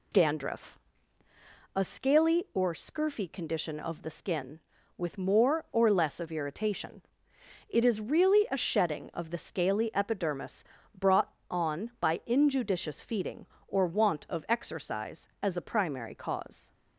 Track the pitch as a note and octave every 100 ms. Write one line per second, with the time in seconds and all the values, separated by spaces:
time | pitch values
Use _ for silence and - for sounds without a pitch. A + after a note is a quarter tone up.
0 | _ G3+ D#3 D3+ C3 - - - _ _
1 | _ _ _ _ - - _ G3 F#3+ -
2 | C4 D4+ D#4+ E4+ - F#3+ F#3 E3 - -
3 | D4+ - F#3 - D#3+ D#3+ - D3+ - D#3
4 | D#3+ - - D#3+ - D#3+ _ _ _ -
5 | F3 - F#3 G#3 B3 D#4 - A3+ A3+ F#3+
6 | D#3 - E3 D#3+ C#3+ - G#3+ G3 - -
7 | _ _ _ _ - - _ A#3 A#3+ G#3+
8 | G#3+ D#4 F#4 G#4 G4+ C4+ - A3 E3+ D3+
9 | - - E3 E3 - - F3+ G3+ A3+ -
10 | G3+ G#3 D#3+ C#3 C3+ - - - _ -
11 | F#3+ F#3+ - _ _ F3 E3 D3+ A#3 _
12 | D#3+ E3+ - B3+ D4 C4 G3+ F#3 - -
13 | - A3 C#3+ - - _ _ G3 F3+ F3+
14 | G#3+ D3+ - E3 - A#3+ - E3 - G#2+
15 | F#2 - - _ G#3 E3+ - A3+ F3 C3
16 | A#2 - - C3+ - - - _ _